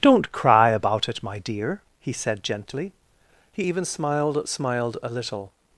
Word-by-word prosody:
"Don't 260 -7 +7
cry 115 +1 +7
about 110 0 +1
it, 120 - -5
my 100 - -8
dear," 110 - -5 0.2
he 135 - -6
said 110 -4 -3
gently. 135 - -6 0.6
He 200 - -4
even 180 +1 -1
smiled 150 -2 -1
smiled 120 -4 -2
a - - -5
little. 110 -5 -7
120 Hz, 155 wpm, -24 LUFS, 110-150 Hz, 0.6 s, Don't